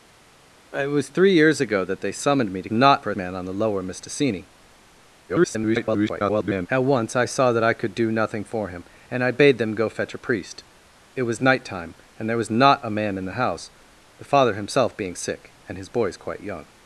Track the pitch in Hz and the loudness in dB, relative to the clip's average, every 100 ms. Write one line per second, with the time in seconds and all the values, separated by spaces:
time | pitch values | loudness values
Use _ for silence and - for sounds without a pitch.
0 | _ - - - - - - 139 143 147 | _ -20 -20 -20 -20 -20 -10 -6 -2 -2
1 | 135 - 196 175 156 143 120 101 90 95 | -2 4 6 8 6 6 0 0 0 -4
2 | 98 92 143 139 107 92 85 110 139 139 | -4 -2 0 2 0 -4 -2 4 6 4
3 | 104 98 90 92 92 98 110 98 92 90 | 0 -4 -6 -6 -6 -2 0 -2 -4 -10
4 | - - 143 90 - - - - _ - | -12 -2 -2 -2 -10 -20 -20 -20 _ -20
5 | - - - 147 180 110 107 113 - 107 | -20 -20 -4 0 0 0 0 0 0 0
6 | 107 82 101 107 95 98 90 131 131 135 | 0 0 0 0 0 -2 0 0 2 2
7 | 113 127 120 - 127 117 113 110 113 95 | 0 -2 -2 2 2 2 0 0 -4 -2
8 | 113 110 107 110 98 113 95 90 - - | 0 0 -2 -4 -6 -6 -6 -10 -16 -20
9 | - 123 127 120 143 120 113 107 107 - | -10 -2 -2 4 4 6 -2 -2 -2 -2
10 | 101 - - 110 - - - - _ - | -8 -6 -4 -4 -4 -18 -20 -20 _ -20
11 | - - 117 107 131 131 - 95 82 - | -12 -6 -4 0 2 2 -2 -12 -12 -16
12 | - - 110 117 107 110 139 139 113 104 | -20 -10 -4 -2 -2 4 4 4 0 -4
13 | 107 95 95 104 117 82 - - - _ | -4 -4 -6 -4 -4 -4 -12 -20 -20 _
14 | - - - 143 123 101 98 139 110 - | -20 -20 0 2 4 0 -4 -2 -2 -2
15 | 95 82 - 80 - - - 92 92 120 | -8 -8 -8 -8 -12 -20 -14 -14 -6 -2
16 | 101 - - 82 98 87 71 _ | -2 -4 -12 -12 -12 -14 -16 _